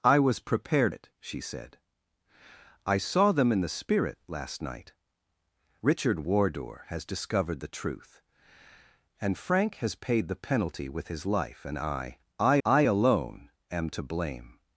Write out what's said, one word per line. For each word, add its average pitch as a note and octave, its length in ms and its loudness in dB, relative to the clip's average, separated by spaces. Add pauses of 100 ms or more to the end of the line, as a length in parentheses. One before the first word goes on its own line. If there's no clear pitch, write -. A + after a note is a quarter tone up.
"I C3 140 6
was C3+ 220 4
prepared A#2+ 560 0
it," - 220 -8 (100)
she - 180 -8
said. - 380 -12 (1080)
"I G2 120 2
saw F#3+ 340 2
them C3 220 4
in G2 80 4
the F2 80 0
spirit - 580 0
last D2 340 -8
night. B1 320 -10 (880)
Richard A2+ 380 2
Wardour D2 680 0
has E2 180 -8
discovered F2 560 -4
the D2 80 -10
truth; - 540 -8 (1000)
and G2 160 0
Frank F#3+ 400 0
has - 180 -4
paid A2 340 0
the F#2+ 80 -4
penalty E2 520 -2
with D#2 200 -6
his D#2+ 180 -6
life D#2 400 -2
and C#2+ 120 -4
I, C2 400 -6 (200)
I B2+ 260 4
I C3 180 4
alone, G2+ 680 2 (180)
am E2 220 -4
to - 100 -8
blame." C#2 580 -6 (180)